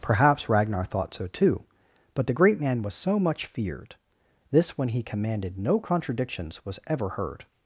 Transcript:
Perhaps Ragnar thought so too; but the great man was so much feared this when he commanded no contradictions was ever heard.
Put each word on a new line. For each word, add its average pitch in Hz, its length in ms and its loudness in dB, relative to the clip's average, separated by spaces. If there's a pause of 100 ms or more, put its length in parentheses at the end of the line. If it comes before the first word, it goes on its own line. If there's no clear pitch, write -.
Perhaps 135 480 4
Ragnar 107 360 2
thought - 280 -2
so 95 140 -6
too; - 360 2 (500)
but 131 140 0
the 131 60 0
great 185 260 4
man 131 220 0
was 101 120 -4
so 202 260 0
much 170 260 0
feared 85 500 -6 (560)
this 160 260 4
when 127 120 -2
he 117 120 -2
commanded 104 560 -4
no 131 220 0
contradictions 127 880 -4
was 98 220 -6
ever 127 220 -2
heard. 85 360 -8 (200)